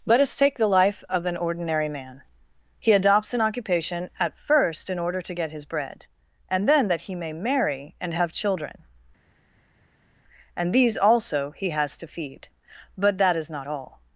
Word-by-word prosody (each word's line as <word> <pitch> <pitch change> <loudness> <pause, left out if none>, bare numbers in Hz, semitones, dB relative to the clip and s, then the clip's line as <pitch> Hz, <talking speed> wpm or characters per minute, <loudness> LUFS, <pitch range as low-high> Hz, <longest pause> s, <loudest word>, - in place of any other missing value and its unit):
Let 230 +3 +4
us 280 -2 +5
take 280 0 +4
the 215 -4 +2
life 190 +2 +3
of 180 -1 -2
an 175 -1 -2
ordinary 170 -3 -2
man. 135 -2 -10 0.6
He 220 - +4
adopts 200 +4 +4
an 235 - +1
occupation 180 -6 -1
at 170 -3 -1
first 270 - +1
in 185 - -3
order 175 +2 -3
to 180 - -7
get 165 -3 -4
his 150 -2 -6
bread; 150 -2 -7 0.4
and 185 +2 0
then 295 -6 +5
that 175 -4 0
he 185 +3 -9
may 170 -3 -6
marry 160 - -2
and 180 - -5
have 170 0 -1
children; 185 -7 -3 1.7
and 175 0 -2
these 245 -3 +5
also 200 -10 +3
he 185 +1 -4
has 150 -2 -1
to 165 - -9
feed. 150 -4 -10 0.5
But 200 0 +1
that 185 -3 +3
is 160 -1 -4
not 145 -3 -8
all. 140 - -9
175 Hz, 180 wpm, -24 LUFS, 155-205 Hz, 1.7 s, us